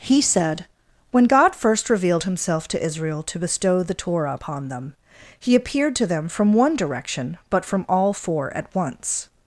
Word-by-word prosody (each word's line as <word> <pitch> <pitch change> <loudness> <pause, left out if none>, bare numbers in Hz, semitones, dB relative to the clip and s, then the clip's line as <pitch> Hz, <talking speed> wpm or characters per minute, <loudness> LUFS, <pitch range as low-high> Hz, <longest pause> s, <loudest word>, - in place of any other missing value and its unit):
He 265 +2 +4
said: 180 - +2 0.5
"When 250 -1 +6
God 275 +10 +6
first 220 - +1
revealed 180 -7 +2
Himself 175 -4 -3
to - - -3
Israel 160 -1 -4
to 175 - -6
bestow 180 +1 +1
the 195 - -4
Torah 170 -5 -3
upon 140 -1 -8
them, 130 +2 -10 0.5
He 245 0 +3
appeared 280 +2 0
to 235 - +2
them 165 -3 -3
from 210 +4 +2
one 270 +7 +4
direction, 140 - -5
but 185 -1 0
from 195 -2 -2
all 190 +2 +2
four 160 -7 -4
at - - -8
once. - - -3
180 Hz, 180 wpm, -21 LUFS, 160-225 Hz, 0.5 s, When